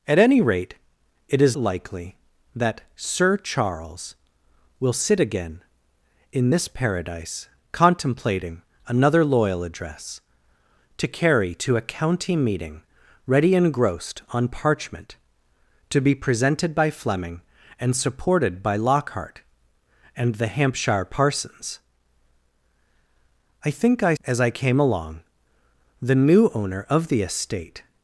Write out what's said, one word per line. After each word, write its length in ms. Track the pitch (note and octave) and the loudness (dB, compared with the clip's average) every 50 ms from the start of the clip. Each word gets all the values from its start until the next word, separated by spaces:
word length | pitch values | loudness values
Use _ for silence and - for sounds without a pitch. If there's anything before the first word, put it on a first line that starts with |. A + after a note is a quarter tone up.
| _ | _
At 120 | - D3 E3+ | 2 4 6
any 220 | A3 B3 C#4+ B3+ | 6 6 6 4
rate 340 | F#3 A#2+ F#2+ F2+ F#2 _ - _ _ _ _ _ _ _ _ _ _ _ | 4 4 2 0 -2 _ -14 _ _ _ _ _ _ _ _ _ _ _
it 120 | C#3+ C3+ | 4 4
is 160 | C#3+ C3+ A#2+ | 4 4 4
likely 600 | D3+ A#2 G2+ F#2 F#2 - - G#2 F2+ E2+ F2+ - _ _ _ _ _ _ _ _ | 0 -2 -2 -2 -4 -8 -10 -12 -12 -12 -12 -16 _ _ _ _ _ _ _ _
that 260 | A#2 A#2+ A2+ G#2+ - - _ _ | -2 -2 -2 -2 -4 -16 _ _
"Sir 400 | - - - - - F3+ F#3 G3 | -14 -10 -8 -2 0 2 2 2
Charles" 760 | G3+ - - - C#3 A2+ G2 E2+ D#2 D#2+ D#2+ E2 F2 - - - _ _ _ _ _ _ _ _ _ _ _ _ _ | -2 -4 -6 -4 -2 -2 -2 -4 -6 -12 -14 -14 -16 -16 -18 -18 _ _ _ _ _ _ _ _ _ _ _ _ _
will 140 | C3 B2+ | -2 -2
sit 260 | A#2 - - - G#3 F#3+ | -2 -2 0 0 2 2
again 400 | D#3 G#2+ G#2+ F#2+ E2+ E2 D#2+ F2 _ _ _ _ _ _ _ _ _ _ _ _ _ _ | 2 -2 -2 -6 -6 -8 -12 -16 _ _ _ _ _ _ _ _ _ _ _ _ _ _
in 180 | - C3+ B2 B2 | -2 0 2 2
this 180 | D#3 F3 - | 2 0 -2
paradise 800 | - _ - B2+ A2 F#2+ F2+ D#2+ E2 E2+ E2 D#2+ - - - - _ _ _ _ _ | -6 _ -4 -2 -2 -2 -2 -4 -6 -10 -10 -12 -12 -12 -14 -14 _ _ _ _ _
contemplating 880 | - - E3 F3 F3 F3 - C#3 A#2 - - A#2 G2 F2+ F2+ E2+ E2 F2 _ _ _ _ _ | 2 4 4 4 4 2 -2 -4 -4 -2 -2 -2 -2 -2 -4 -6 -10 -12 _ _ _ _ _
another 360 | - A#2+ B2 C3+ D3 D3 E3+ D#3+ | -2 0 2 4 4 4 4 2
loyal 400 | D3 C3+ A#2+ A2 G2 F#2 F2 F2 | 4 2 2 2 2 0 -2 -4
address, 580 | E2+ D#2+ - F2+ D#2 D2+ - - - - - _ _ _ _ _ _ _ _ _ _ _ _ _ _ _ | -8 -8 -10 -12 -12 -12 -14 -16 -16 -16 -18 _ _ _ _ _ _ _ _ _ _ _ _ _ _ _
to 100 | - - | -6 -6
carry 460 | B2+ - - E3+ E3 D3 A#2 G2 F2+ E2+ | -6 -4 0 2 4 4 4 2 0 -4
to 240 | - - - B2 | -6 -2 0 0
a 40 | A2+ | 0
county 540 | A2+ - - - D#3 D#3+ F3 F3 - - F3+ | 0 -6 -8 -4 -2 0 0 -2 -2 -2 -2
meeting 460 | D#3+ C3+ A2+ G2+ E2 E2 D#2 D2+ E2 _ _ _ _ _ _ _ _ _ | 0 0 0 -2 -4 -8 -12 -14 -18 _ _ _ _ _ _ _ _ _
ready 260 | - C3 C#3+ D3+ F#3 F#3 | 2 2 4 4 4 4
engrossed 720 | F3+ F3 E3+ C#3 A#2+ A#2+ G2+ F2 D#2+ - - - - - _ | 4 2 2 2 2 0 0 0 -4 -10 -14 -14 -16 -14 _
on 160 | - A#2+ B2 | -2 -2 -2
parchment, 680 | B2 - - - D3+ D3+ - - - - E2+ E2 - - _ _ _ _ _ _ _ _ _ _ _ _ _ _ _ | -2 -4 -2 0 0 0 0 -4 -14 -14 -16 -16 -20 -20 _ _ _ _ _ _ _ _ _ _ _ _ _ _ _
to 100 | - C#3+ | -2 2
be 140 | C3 C#3 C#3 | 2 2 0
presented 580 | C3+ - C#3+ B2 A2 C3 C3+ D3+ - - E3 D3 | 2 0 -2 0 2 2 0 0 0 -2 -2 0
by 160 | E3 D#3 D#3 | 0 0 0
Fleming 520 | D3+ - - A#2 G2+ F#2 F2 E2+ E2+ E2+ _ _ _ _ _ - - _ | -2 -4 -4 -4 -4 -4 -6 -8 -10 -14 _ _ _ _ _ -20 -12 _
and 160 | A#2+ B2 B2+ | -4 -2 -2
supported 680 | - - B2 - - - F3+ F3+ F3+ C3+ G2 F2 F#2 - | -2 -4 -4 -6 -4 0 0 2 2 2 0 -2 -2 -2
by 120 | A2+ G2+ | -2 -2
Lockhart 680 | G#2 A2 B2+ C#3 F#3 - - - F#2+ D#2 - _ - _ _ _ _ _ _ _ _ _ _ _ _ _ - _ | 0 2 2 2 0 0 -4 -10 -10 -10 -10 _ -20 _ _ _ _ _ _ _ _ _ _ _ _ _ -18 _
and 180 | - A#2+ A#2+ A2+ | -2 -2 -2 0
the 120 | G#2 A#2 | -2 -4
"Hampshire 580 | A2 F#2 D3+ D3 C3 B2 - - - G#2+ G2 F#2 | -4 0 0 0 0 0 -2 -2 0 0 0 -2
parsons." 720 | - - - C#3 C#3+ C#3+ - - - - - - - - - _ _ _ _ _ _ _ _ _ _ _ _ _ _ _ _ _ _ _ _ _ _ _ _ _ _ _ _ _ _ _ _ _ _ _ _ - | -4 -2 0 0 0 0 -2 -8 -10 -14 -14 -14 -14 -14 -14 _ _ _ _ _ _ _ _ _ _ _ _ _ _ _ _ _ _ _ _ _ _ _ _ _ _ _ _ _ _ _ _ _ _ _ _ -6
I 60 | D3+ | -6
think 320 | C#3+ - - A#3+ B3 A#3+ | -2 2 2 2 2 4
I 140 | G#3 F3 D#3+ - _ | 2 0 0 0 _
as 160 | - B2 A#2+ | -4 0 2
I 100 | B2+ A#2+ | 2 0
came 280 | A#2 - C3+ C3 B2 C#3 | 0 0 0 2 2 4
along, 420 | D3 C3 G#2 F2 D#2+ D#2 D#2 D#2+ _ _ _ _ _ _ _ _ _ _ _ _ _ _ _ _ | 4 2 2 -2 -4 -8 -14 -16 _ _ _ _ _ _ _ _ _ _ _ _ _ _ _ _
the 140 | B2 A#2+ C3+ | 0 2 4
new 340 | C3 C3+ C#3+ E3+ G#3 A3+ G3+ - | 4 6 6 6 6 6 4 0
owner 320 | A2+ G#2 F#2+ F#2 F#2+ - - | -2 -4 -4 -6 -8 -4 0
of 200 | C#3 D#3+ E3 D#3+ | 0 0 0 0
the 120 | D3 A2+ | -2 -2
estate. 640 | F#2+ F2 - - - _ A#2 F#2 E2 - _ - - _ _ _ | -2 -2 -6 -8 -8 _ -8 -8 -8 -12 _ -20 -20 _ _ _